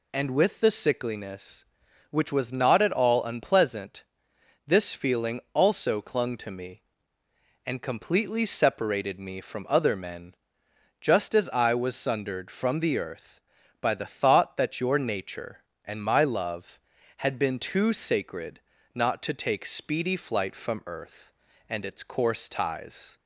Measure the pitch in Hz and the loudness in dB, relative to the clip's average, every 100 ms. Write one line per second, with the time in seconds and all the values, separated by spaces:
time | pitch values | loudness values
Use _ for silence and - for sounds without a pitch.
0 | _ 135 143 131 190 - 220 - 151 135 | _ -4 -2 2 2 4 2 4 0 0
1 | 120 107 98 98 - - - _ _ _ | -4 -6 -8 -10 -12 -16 -20 _ _ _
2 | _ 151 151 139 117 127 127 180 202 - | _ -2 2 0 0 2 4 6 4 4
3 | 123 120 117 117 - 190 147 110 98 - | 4 4 0 -8 2 4 4 0 -10 -16
4 | _ _ _ _ _ _ - 165 - - | _ _ _ _ _ _ 0 2 2 0
5 | 135 120 113 120 _ - 190 202 - 104 | 0 0 -2 -6 _ 4 4 4 0 -2
6 | - 123 123 120 - 95 90 90 _ _ | -2 -2 -2 -4 -8 -10 -12 -14 _ _
7 | _ _ _ _ _ _ - 127 - 117 | _ _ _ _ _ _ -10 -6 -6 -8
8 | - 180 208 220 226 - 143 - 110 101 | 0 -2 0 -2 2 4 4 2 -2 -2
9 | 98 92 95 95 - 107 92 151 147 98 | -2 -6 -8 -10 -10 -10 0 2 2 0
10 | 90 87 87 _ _ _ _ _ _ _ | -6 -10 -14 _ _ _ _ _ _ _
11 | - 185 - 214 185 123 117 120 123 - | 2 4 4 0 2 0 2 2 0 0
12 | 135 110 101 95 92 - 127 151 165 120 | 0 -2 -4 -8 -8 -4 -2 0 0 -2
13 | 80 82 - - _ _ _ _ 117 101 | -4 -10 -18 -20 _ _ _ _ -2 -2
14 | 98 - 135 139 - - 127 - 123 143 | -6 2 6 6 4 -2 -2 -2 0 0
15 | 123 101 - - 80 - _ _ - 107 | 0 -4 -6 -12 -12 -18 _ _ -12 -6
16 | 104 127 151 107 87 87 - - _ _ | 2 2 2 0 -4 -6 -12 -20 _ _
17 | _ - 139 131 135 127 - 190 220 214 | _ -4 -4 0 -2 0 -2 0 0 2
18 | - 107 - 90 82 - _ _ _ 120 | 2 0 -2 -10 -10 -14 _ _ _ 0
19 | 120 87 - 147 131 104 - - - 156 | 0 0 -4 -2 -2 -2 0 0 0 -4
20 | 170 185 - 107 95 - - 110 - 82 | -2 -4 -2 -2 -2 -4 -6 -6 -6 -12
21 | - - - _ _ _ _ 113 98 - | -12 -20 -20 _ _ _ _ -6 -6 -8
22 | - - 117 110 - - 87 80 - - | -6 0 0 0 -2 -2 -4 -4 -10 -14
23 | - - | -14 -16